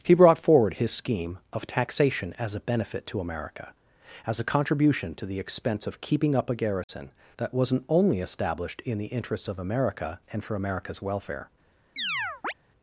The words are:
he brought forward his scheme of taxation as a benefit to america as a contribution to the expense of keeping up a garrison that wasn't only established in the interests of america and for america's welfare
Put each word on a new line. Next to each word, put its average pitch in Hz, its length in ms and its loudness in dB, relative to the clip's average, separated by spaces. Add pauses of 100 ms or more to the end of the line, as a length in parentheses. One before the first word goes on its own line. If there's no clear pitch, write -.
he 175 100 6
brought 170 240 10
forward 120 380 6
his 117 160 0
scheme 90 480 -2 (140)
of - 140 -6
taxation 127 720 0
as 107 160 -4
a 101 40 -6
benefit - 480 -4
to - 120 -4
america 82 540 -8 (520)
as 113 140 -2
a 117 40 -4
contribution 135 720 0
to - 100 -8
the 95 140 -6
expense - 480 -2
of - 140 -8
keeping 151 340 0
up - 140 0
a 127 60 -2
garrison 95 560 -4 (260)
that - 160 -6
wasn't 127 360 2
only 160 320 4
established 85 600 -4
in 113 160 -4
the 104 80 -4
interests - 420 -4
of 95 100 -4
america 92 640 -2 (100)
and 107 140 -4
for 110 100 -4
america's 95 480 -4
welfare 98 480 -6 (1300)